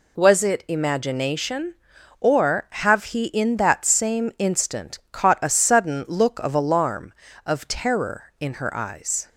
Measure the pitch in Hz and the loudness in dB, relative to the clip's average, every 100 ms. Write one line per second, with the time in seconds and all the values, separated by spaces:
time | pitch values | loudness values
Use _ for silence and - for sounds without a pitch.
0 | _ - 185 196 202 190 - 160 151 139 | _ 4 6 6 2 -2 -4 -2 -2 -2
1 | 135 131 135 151 - 262 339 - _ _ | -4 -4 -4 -4 -6 -6 -8 -12 _ _
2 | - _ 240 277 147 165 - - 202 214 | -20 _ 2 4 2 0 -4 -4 2 2
3 | - 240 233 214 220 226 190 - - - | 0 -6 -4 -2 -2 2 2 2 2 0
4 | 220 226 226 - 196 185 - 117 85 - | 0 -4 -4 -2 -2 0 -4 -8 -10 -18
5 | _ - 190 - 151 - - 233 175 139 | _ 0 2 2 0 0 4 4 2 -6
6 | 131 175 233 - 139 147 143 170 147 101 | -6 0 0 0 -2 -2 2 0 0 -4
7 | - _ - - - 156 - - 247 240 | -12 _ -20 -14 -6 -6 -6 -6 -2 -2
8 | 107 - - _ 143 127 131 - 104 92 | -4 -8 -16 _ -8 -6 -6 -6 -8 -8
9 | - - - | -6 -6 -8